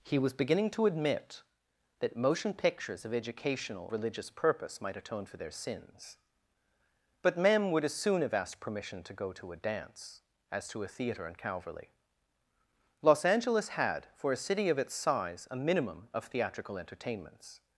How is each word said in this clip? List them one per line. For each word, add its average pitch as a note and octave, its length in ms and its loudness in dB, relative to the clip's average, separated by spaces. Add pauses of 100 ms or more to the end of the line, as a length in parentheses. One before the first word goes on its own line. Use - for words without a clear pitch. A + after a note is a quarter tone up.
He C#3+ 160 2
was C3 140 4
beginning F3 380 4
to A3 140 2
admit D#3 580 2 (560)
that A#2 180 0
motion D#3 360 2
pictures - 520 0
of A2+ 80 -2
educational A#2 760 -2
religious G#2+ 440 -4
purpose - 500 0
might G2 160 -6
atone G2+ 300 -6
for - 100 -16
their E2+ 140 -8
sins. - 680 -10 (1040)
But F3 160 4
Mem G3+ 340 4
would D#3+ 120 4
as D3 100 0
soon F#3+ 280 2
have A#2 120 0
asked F#2+ 260 -2
permission G#2 440 -8
to G2+ 100 -14
go G2 200 -4
to F2+ 180 -12
a E2 40 -10
dance - 680 -8 (280)
as G2 180 -6
to A2 140 -6
a F#2+ 60 -6
theater G#2 400 -4
in F2 80 -12
Calverly. F2 540 -8 (1120)
Los D3+ 220 8
Angeles A3 460 2
had, G2 440 0
for C#3 180 0
a B2+ 40 2
city G3 340 0
of C#3 80 2
its C3 160 -4
size, G2 560 -2
a C3 60 -6
minimum B2+ 580 0
of - 120 -2
theatrical G2+ 520 -4
entertainments. - 840 -10 (180)